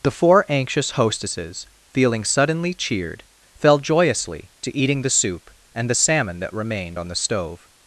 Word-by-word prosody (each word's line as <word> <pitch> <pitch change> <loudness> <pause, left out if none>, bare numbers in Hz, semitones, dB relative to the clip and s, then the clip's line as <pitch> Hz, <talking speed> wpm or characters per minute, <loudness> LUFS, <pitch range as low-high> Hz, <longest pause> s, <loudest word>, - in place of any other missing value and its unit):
The 140 - +2
four 180 +7 +5
anxious 140 0 -1
hostesses, 105 - -3 0.3
feeling 120 -5 +1
suddenly 160 - +1
cheered, 95 - -5 0.3
fell 145 -1 +5
joyously 155 - 0
to - - -7
eating 135 -1 0
the 135 - -2
soup 90 -7 +1 0.2
and 115 +1 -4
the 125 - +1
salmon 140 - +2
that 95 - -8
remained 105 -6 -6
on 85 0 -8
the 90 - -10
stove. - - -3
125 Hz, 160 wpm, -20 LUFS, 100-145 Hz, 0.3 s, four